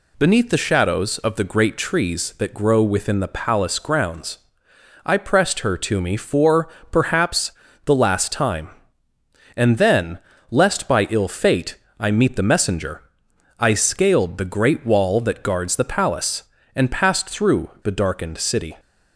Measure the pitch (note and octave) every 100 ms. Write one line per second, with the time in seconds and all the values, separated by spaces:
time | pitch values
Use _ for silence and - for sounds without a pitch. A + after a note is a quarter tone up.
0 | _ - D3+ A3+ A#3+ D#3+ - D3+ G2 E2+
1 | G#2 - A2+ G#2 G2 A2 A2+ - - F#3
2 | F2+ E2+ - - G#2 - G#2 A2+ A2 G2+
3 | - G2+ F2+ - - A2 F#2 - - D#3
4 | F#2 E2 - - _ _ _ _ _ -
5 | - G3 - G3 F3 - G#2+ F2 - G2
6 | F2+ G#2 - C#3+ D#3 D#3+ D#3 - - E3
7 | - E3 F3 - - _ _ _ - C#3
8 | A2 F#2 - - C3+ E2 D#2 - _ _
9 | _ _ _ _ _ - A#2+ A2+ G#3+ C3+
10 | E2+ E2+ _ _ _ A#2+ G3 - - A#2+
11 | G2+ A2 F#2+ - G#3 G#2 - - _ _
12 | G#2+ G#2+ B2+ B2+ G2 E3+ - E2+ C#2+ D#2+
13 | _ _ _ _ _ _ A#2 G#2 - -
14 | G3 E3+ F2+ F2+ F#2 G2 A#2 E3+ A#2 G2+
15 | F#2+ G#2+ A2+ - - F#2 F2+ - - -
16 | F#3 D#2 - - _ _ _ - C3 -
17 | F#3+ - - - G#3 A2 D#2 - G#2+ F#2+
18 | G2 - E2 E2 - A#2+ D#2+ - _ _
19 | _